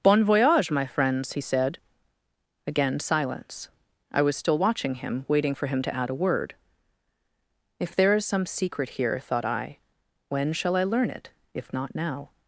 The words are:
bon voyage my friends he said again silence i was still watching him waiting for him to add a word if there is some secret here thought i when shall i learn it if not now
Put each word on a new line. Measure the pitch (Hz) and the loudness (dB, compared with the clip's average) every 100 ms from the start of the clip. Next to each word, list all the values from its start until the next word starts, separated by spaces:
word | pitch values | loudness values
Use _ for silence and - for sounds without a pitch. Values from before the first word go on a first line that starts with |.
bon | 196 208 | 6 6
voyage | 208 214 254 330 - | 6 6 6 4 2
my | 143 135 | -2 0
friends | - 135 131 135 | 0 2 0 -4
he | 143 | -8
said | - 131 131 170 _ _ _ _ _ _ _ _ - | -2 0 0 -4 _ _ _ _ _ _ _ _ -4
again | 147 139 143 | 0 0 -2
silence | - 156 135 - - - - _ _ _ _ | -2 0 0 -6 -12 -16 -18 _ _ _ _
i | - | 0
was | 147 143 | 0 0
still | - 156 | 0 2
watching | 196 233 135 | 2 0 -4
him | 131 104 123 135 | -4 -4 -6 0
waiting | 151 143 | 0 0
for | 139 135 | -4 -2
him | 135 | -2
to | 131 | -2
add | 127 123 | -4 -4
a | |
word | 131 185 127 73 - _ _ _ _ _ _ _ _ _ _ _ _ | -2 -2 -2 -4 -12 _ _ _ _ _ _ _ _ _ _ _ _
if | 175 | -2
there | - 190 | 2 4
is | 208 | 4
some | - 190 180 | 2 -2 -2
secret | - 185 - 135 | -2 -4 -2 -6
here | - 120 123 | -2 -2 -2
thought | - 120 | -2 -2
i | 117 113 120 - _ _ _ _ _ | -2 -4 -6 -14 _ _ _ _ _
when | 139 143 | -2 -2
shall | 160 180 185 | -2 0 0
i | |
learn | 190 233 214 | 0 0 0
it | - - _ _ | -4 -16 _ _
if | - - | -12 -6
not | 131 135 | -6 -4
now | 156 165 139 147 _ | -4 -4 -6 -10 _